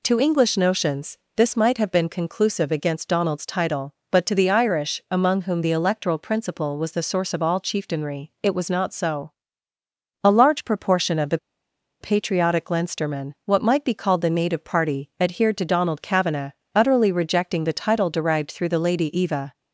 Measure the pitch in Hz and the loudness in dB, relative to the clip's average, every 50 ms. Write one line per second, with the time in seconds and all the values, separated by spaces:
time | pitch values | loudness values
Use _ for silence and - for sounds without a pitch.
0 | - - 233 226 262 302 311 294 247 220 - 190 180 180 185 - - 151 139 139 | 0 0 0 2 2 2 4 2 2 2 2 2 2 2 0 0 -2 -2 -2 -4
1 | 147 - - _ _ _ _ - 233 240 - 240 214 233 262 - 220 185 - 175 | -8 -12 -16 _ _ _ _ 0 0 2 2 0 0 0 2 0 -2 0 0 0
2 | 165 165 - 180 170 165 - - 214 220 - - 160 139 160 147 - 170 160 156 | 0 0 -4 -4 -6 -6 0 0 0 0 2 -2 -2 -2 -2 -2 -2 -2 -2 -2
3 | - - 175 170 175 165 151 - - - - 185 170 160 156 139 135 147 _ _ | -2 -2 0 0 0 0 -2 -4 -8 -8 -4 -2 -2 -2 -2 -4 -6 -8 _ _
4 | _ _ - 180 175 - 202 185 185 180 190 220 247 226 185 151 147 - - - | _ _ 0 2 2 2 0 2 2 2 2 2 2 2 0 -2 -2 -4 -8 -10
5 | _ _ 185 185 185 185 190 196 170 196 180 170 165 165 160 160 165 185 220 _ | _ _ -2 0 2 2 0 0 -2 -2 -2 -2 0 0 0 2 0 0 -2 _
6 | - 185 165 156 - - 220 220 - - 165 - 156 147 143 147 160 160 - 175 | -2 -4 -4 -4 -2 -4 -4 -2 -2 -6 -6 -4 -4 -4 -2 -4 -4 -4 -4 -4
7 | 160 - - 185 190 - - 156 160 160 175 190 - - - 202 - - 170 156 | -4 -2 -2 -2 -2 -2 -4 -2 0 0 0 -2 -4 -4 -6 -6 -4 -4 -4 -4
8 | 151 147 143 139 143 - _ _ - 202 - 180 175 - 180 180 190 180 - - | -4 -6 -6 -8 -10 -14 _ _ -2 -2 0 0 -4 -2 -2 -2 -2 -4 -4 -4
9 | 175 165 151 143 147 156 _ _ _ _ _ _ _ _ _ _ _ _ _ _ | -4 -4 -4 -4 -8 -12 _ _ _ _ _ _ _ _ _ _ _ _ _ _
10 | _ _ _ _ - 202 202 220 247 294 302 - - - 220 - - - 185 180 | _ _ _ _ 4 4 8 8 6 6 6 0 -2 -4 -4 -4 2 2 2 2
11 | - - 165 156 147 143 165 156 _ _ _ _ _ _ _ _ _ _ _ _ | 2 -2 0 -2 0 0 -2 -4 _ _ _ _ _ _ _ _ _ _ _ _
12 | - - 214 208 - - 196 180 170 170 170 165 - - 175 165 170 170 - - | -2 0 0 0 0 0 0 2 2 2 2 0 -2 -2 -2 -2 -2 -4 -4 -4
13 | 156 147 147 139 135 139 - _ _ - 202 196 - 220 262 294 _ 277 220 - | -4 -4 -4 -6 -8 -10 -12 _ _ 0 0 2 4 2 2 2 _ -2 -4 -2
14 | - 202 185 170 175 165 165 170 170 175 170 151 _ - - 170 160 156 143 139 | 0 0 0 2 2 0 0 0 0 0 -2 -4 _ -2 0 0 0 0 -2 -4
15 | 139 _ _ _ 185 185 180 - 226 220 214 - 190 156 185 175 180 175 156 - | -6 _ _ _ -2 -2 0 0 0 0 2 -2 -2 0 0 0 2 0 -2 -4
16 | - - 202 185 185 175 151 143 139 139 - _ _ _ _ 208 226 269 269 247 | -4 0 0 2 2 0 -2 -2 -6 -8 -12 _ _ _ _ 2 4 4 4 4
17 | 226 202 180 175 170 160 - 175 180 _ - 165 160 160 151 - - - 226 226 | 4 2 2 0 0 0 0 -2 0 _ -4 -2 -2 -2 -2 -2 0 0 0 2
18 | 196 170 156 165 156 165 160 156 151 - - - 180 170 170 160 165 175 180 165 | 0 0 0 -2 0 0 0 0 -2 -4 -6 -4 -2 0 0 0 0 0 0 0
19 | 165 151 - 180 185 160 156 139 139 139 _ _ _ _ | -2 -2 0 -2 0 0 -2 -4 -6 -8 _ _ _ _